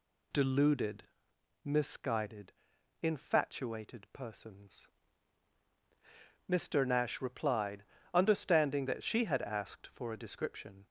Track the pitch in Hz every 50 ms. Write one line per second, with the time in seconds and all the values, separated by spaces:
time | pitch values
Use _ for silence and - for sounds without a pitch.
0 | _ _ _ _ _ _ - 147 135 135 131 135 147 147 147 117 113 104 104 104
1 | - _ _ _ _ _ _ _ _ _ _ _ _ 143 143 151 143 - - -
2 | - 139 117 110 107 101 110 104 101 - _ _ _ _ _ _ _ _ _ _
3 | - 160 160 143 - - - - - _ - - 135 117 113 110 110 - - 110
4 | - _ - - 135 113 107 - - 113 95 98 101 98 - - - _ _ _
5 | _ _ _ _ _ _ _ _ _ _ _ _ _ _ _ _ _ _ _ _
6 | _ - - - - - _ _ _ - 180 175 - - - 147 135 127 127 123
7 | 123 117 - - 135 123 - - - 143 127 113 104 101 101 101 - _ - -
8 | - - - 175 190 208 202 - - - 180 160 151 143 135 143 135 131 - -
9 | - - - 226 240 180 151 123 113 113 107 104 101 - - _ - - _ -
10 | 123 117 110 101 117 104 - - 156 151 - - - 113 98 98 101 _